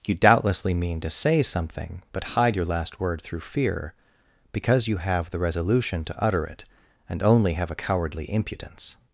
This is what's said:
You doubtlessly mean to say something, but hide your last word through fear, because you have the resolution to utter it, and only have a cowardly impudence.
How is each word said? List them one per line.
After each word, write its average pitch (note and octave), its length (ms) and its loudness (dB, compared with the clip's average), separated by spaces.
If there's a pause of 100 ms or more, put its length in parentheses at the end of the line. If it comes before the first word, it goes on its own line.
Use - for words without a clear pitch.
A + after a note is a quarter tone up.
You G2 120 -2
doubtlessly G2+ 580 6
mean F2 280 -2
to D#2+ 80 -6
say D#3 320 2
something, E2 600 -4 (100)
but - 240 -8
hide A#2+ 200 4
your F2+ 100 0
last E2 340 -4
word F2 220 -2
through D#2+ 200 -8
fear, F2 520 -4 (580)
because A#2+ 360 2
you G#2+ 100 0
have F2 320 -2
the F2 100 -6
resolution F2 680 0
to - 180 -6
utter F#2+ 220 2
it, D2+ 200 -16 (420)
and E2+ 140 -6
only G#2+ 320 4
have E2 180 -4
a E2 40 -6
cowardly E2 580 -4
impudence. - 640 -6 (180)